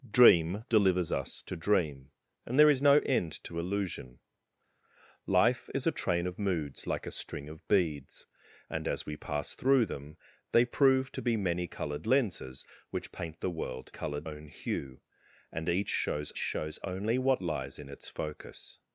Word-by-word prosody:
Dream 100 -3 +6
delivers 95 -6 +3
us 70 -1 -2
to - - -5
dream, 80 -7 0 0.3
and 125 - -3
there 150 0 +9
is 135 -2 +1
no 145 0 +7
end 90 -11 +1
to 85 - -5
illusion. 90 -8 -3 1.1
Life 115 +6 +3
is 135 - 0
a 165 - +4
train 85 - 0
of 90 +2 -4
moods 85 -9 -2
like - - -2
a - - -5
string 70 - -5
of 80 +1 -11
beads, 80 -9 0 0.4
and - - -4
as - - -1
we 75 0 -5
pass 75 -1 -3
through 135 -2 +4
them 75 -3 -8 0.4
they 120 - +7
prove 130 +1 +3
to - - -5
be 120 -2 +1
many 90 -3 0
colored 75 +3 -5
lenses 105 - 0 0.2
which - - -5
paint 80 -1 -7
the 95 - 0
world 65 -6 -5
colored 75 +1 -5
own 75 -1 -8
hue, 65 -2 -5 0.5
and 80 +1 -3
each 95 +4 +1
shows 75 0 -1
shows 75 0 -3
only 100 +6 0
what 130 -2 +2
lies 70 -6 -3
in 70 -2 -10
its 70 - -9
focus. 75 -1 -5
90 Hz, 170 wpm, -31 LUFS, 75-115 Hz, 1.1 s, there